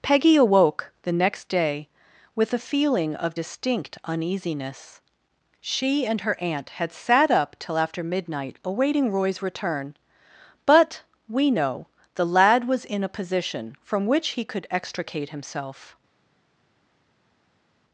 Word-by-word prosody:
Peggy 285 +3 +6
awoke 195 - +5
the 175 - -3
next 180 +3 0
day 150 -5 -1 0.5
with 220 0 0
a - - +3
feeling 245 - 0
of 165 +1 -4
distinct 195 +9 -5
uneasiness. 165 -5 -5 0.6
She 270 0 0
and 220 -2 -1
her 210 +1 -1
aunt 155 -6 -4
had 170 -1 -5
sat 260 - +4
up 150 -11 +2
till 160 -2 -6
after 160 +2 -1
midnight 165 -6 -5
awaiting 265 +6 +1
Roy's 190 0 -1
return, 160 -7 -4 0.7
but, 320 +2 +6 0.3
we 270 +5 +2
know, 140 - -1 0.3
the 180 - +1
lad 200 +8 +6
was 260 -1 -1
in 205 -1 -4
a 190 - -2
position 180 - -5
from 205 -1 -2
which 305 +6 +2
he 240 -3 -5
could 200 -3 -7
extricate 170 -4 -5
himself. 140 -2 -10
185 Hz, 130 wpm, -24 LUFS, 160-245 Hz, 0.7 s, Peggy